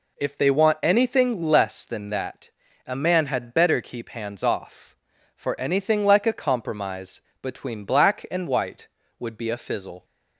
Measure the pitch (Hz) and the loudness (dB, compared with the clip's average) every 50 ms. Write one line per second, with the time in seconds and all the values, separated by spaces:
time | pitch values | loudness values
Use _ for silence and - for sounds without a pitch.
0 | _ _ _ _ 143 139 - - 143 139 135 143 156 156 151 - - 165 190 233 | _ _ _ _ -6 -6 -2 2 2 4 6 6 4 4 4 2 0 2 4 4
1 | 262 247 - 269 254 247 233 180 165 156 156 135 113 104 - - - _ 120 107 | 2 2 2 2 2 2 0 -2 0 4 4 4 4 4 -2 -10 -6 _ -6 -6
2 | 104 104 104 101 92 90 - _ - _ _ _ _ _ _ _ _ - 131 135 | -4 -4 -4 -4 -4 -6 -10 _ -20 _ _ _ _ _ _ _ _ -8 -6 -2
3 | 147 170 175 165 151 135 139 127 120 117 _ 165 170 170 151 123 - - - 120 | 0 2 2 2 2 0 -4 -4 -6 -2 _ 2 4 4 2 0 -2 -6 -10 -10
4 | 113 - - 120 107 101 104 98 127 123 110 90 87 - - - - - _ _ | -10 -10 -10 -8 -8 -8 -6 -2 0 0 0 0 -4 -14 -20 -20 -20 -20 _ _
5 | _ _ _ _ _ _ _ _ - 131 120 - 127 143 175 196 196 - 220 208 | _ _ _ _ _ _ _ _ -4 -4 -4 -2 -4 -2 -2 -2 0 0 -2 0
6 | 208 202 202 208 208 226 208 - - 151 131 120 - 127 107 104 101 95 95 92 | 4 4 4 4 4 0 -4 0 0 0 0 0 0 -6 -6 -4 -4 -6 -6 -8
7 | 95 - - - _ _ _ _ - 131 127 - - 131 117 107 104 95 127 139 | -8 -12 -14 -16 _ _ _ _ -10 -10 -10 -8 -8 -8 -6 -6 -4 0 2 4
8 | 160 196 208 - - - 175 185 180 147 131 113 98 95 95 - - _ _ _ | 4 4 2 -2 -10 -8 -6 -6 -2 0 0 0 0 -2 -8 -14 -20 _ _ _
9 | _ _ _ _ 123 117 113 107 120 110 117 127 - - 120 101 95 95 87 90 | _ _ _ _ -8 -8 -6 -4 -4 -4 -4 -4 -6 -8 -8 -6 -6 -10 -14 -14
10 | _ _ _ _ _ _ _ | _ _ _ _ _ _ _